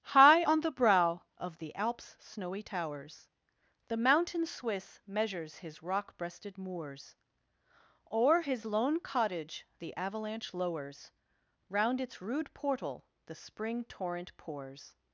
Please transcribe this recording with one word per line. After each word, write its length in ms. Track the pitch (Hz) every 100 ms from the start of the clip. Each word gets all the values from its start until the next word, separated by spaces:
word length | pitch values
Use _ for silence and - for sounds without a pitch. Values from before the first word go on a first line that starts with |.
High 400 | - 269 277 330
on 200 | 320 320
the 100 | 311
brow 520 | 262 233 190 170 175 _ -
of 200 | 180 160
the 180 | 160 -
Alps' 400 | 220 240 - -
snowy 420 | - - 180 196
towers 680 | 202 185 160 147 147 - - _ _ _ _ _ _
The 80 | 226
mountain 480 | 240 302 349 339 320
Swiss 560 | - 240 196 - - -
measures 520 | 196 220 190 156 -
his 240 | 170 147
rock 340 | 170 190 202 -
breasted 420 | 175 - 208 190
moors, 580 | 185 180 147 139 - _ _ _ _ _ _ _ _ _ _
O'er 320 | 220 254 339
his 220 | 311 247
lone 380 | 220 208 254 320
cottage 640 | - 254 214 175 156 - - _
the 160 | 165 -
avalanche 580 | 190 214 214 220 -
lowers, 580 | 180 180 165 139 143 - _ _ _ _ _ _
Round 320 | 196 226 254
its 220 | 254 -
rude 320 | 190 277 302
portal 540 | - 285 262 156 123 _ _ -
the 100 | 160
spring 480 | - - 220 233
torrent 520 | 233 - 180 175 180 -
pours. 580 | - 143 135 139 - _ _